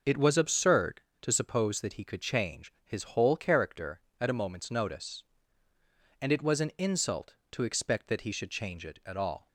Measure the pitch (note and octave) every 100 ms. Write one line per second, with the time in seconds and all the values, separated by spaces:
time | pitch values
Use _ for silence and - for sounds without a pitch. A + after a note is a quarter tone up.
0 | - C#3+ D3 D#3 D#3 - F#3 C#3+ E2+ -
1 | _ _ - - - A#2+ G#2+ G#2 G#2 -
2 | G#2 F#2+ - B2 F#2 C#2+ - _ _ G#2
3 | - - A#2+ D#3+ - D#3 G2 - D2+ -
4 | _ _ B2 B2 G2 F2+ - A#2 G2+ D2+
5 | - - _ _ _ _ _ _ _ _
6 | _ _ C3+ D3 D3+ D3 D#3 - F#3+ F#3
7 | - F2 - _ _ - A#2 - - A2
8 | - A2 A2 - G2 - G#2 F2 D#2+ -
9 | - F#2+ F#2+ D2 _